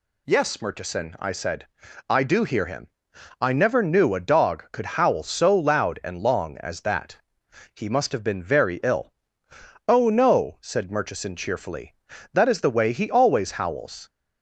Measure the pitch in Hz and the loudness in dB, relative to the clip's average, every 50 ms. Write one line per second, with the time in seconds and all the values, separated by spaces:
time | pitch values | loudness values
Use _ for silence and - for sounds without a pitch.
0 | _ _ _ _ _ - 175 269 - - - - 113 101 - - 92 - - 98 | _ _ _ _ _ 2 2 2 2 0 -6 -6 -6 -8 -6 -8 -12 -6 -6 -6
1 | 85 82 87 - - 98 92 - - 95 82 76 - _ _ _ - - - - | -6 -6 -10 -8 -8 -6 -6 -4 -4 -4 -4 -4 -10 _ _ _ -20 -20 -20 -20
2 | _ - 113 131 139 131 175 226 220 - 139 101 - - 82 57 - _ _ _ | _ 0 0 0 2 2 0 0 0 0 -2 -2 -2 -4 -8 -14 -16 _ _ _
3 | _ _ _ - - - - _ 123 127 131 139 185 226 254 247 214 160 156 202 | _ _ _ -20 -20 -20 -6 _ 0 0 2 2 2 2 2 0 0 2 4 4
4 | 180 117 95 92 87 - 143 160 131 95 82 73 - _ - - 107 - - - | 4 4 2 -2 0 2 4 4 4 2 0 -6 -12 _ -12 -10 -10 -8 -2 0
5 | 175 160 104 78 78 - - - 165 180 202 190 151 147 147 147 113 90 78 - | 0 0 0 -2 -6 -8 -2 2 2 4 4 4 2 2 2 2 0 -2 -4 -6
6 | - 87 90 87 95 123 131 104 82 78 69 57 - 78 87 - _ 104 98 - | -10 -10 -8 -2 0 0 2 2 -2 -4 -10 -10 -10 -10 -10 -6 _ -4 -4 -4
7 | - - - _ _ _ _ _ _ _ _ - - _ _ - 113 104 113 139 | -6 -10 -20 _ _ _ _ _ _ _ _ -20 -20 _ _ -10 -6 -2 -2 -2
8 | 139 - - 120 101 110 101 95 85 90 135 147 123 95 87 - - 127 113 67 | -2 -2 -6 -4 -4 -4 -4 -4 -2 2 2 2 2 2 -2 -2 -2 -2 -2 -2
9 | - _ _ _ _ _ _ _ _ _ - - - - _ - _ - 240 247 | -4 _ _ _ _ _ _ _ _ _ -20 -20 -20 -20 _ -6 _ 4 4 6
10 | 247 226 214 233 262 254 185 110 76 71 - _ _ - - 123 98 87 101 107 | 6 4 4 4 6 6 6 4 2 -2 -8 _ _ -4 -4 -4 -4 -2 -4 -4
11 | 98 - 101 - - 101 90 85 - - 92 82 - 98 82 69 58 - _ _ | -4 -4 -8 -8 -8 -8 -8 -6 -6 -6 -6 -6 -6 -10 -10 -10 -12 -16 _ _
12 | _ _ - - - - - 170 214 262 226 165 - 147 110 117 110 110 120 143 | _ _ -20 -20 -20 -2 2 2 2 4 2 2 0 2 2 4 2 2 0 -2
13 | 214 - - 240 262 220 143 110 95 - - - 95 87 76 64 55 - - - | -4 2 4 4 6 6 4 2 0 -2 -4 -4 -4 -4 -4 -8 -12 -14 -16 -18
14 | - _ _ _ _ _ _ _ | -20 _ _ _ _ _ _ _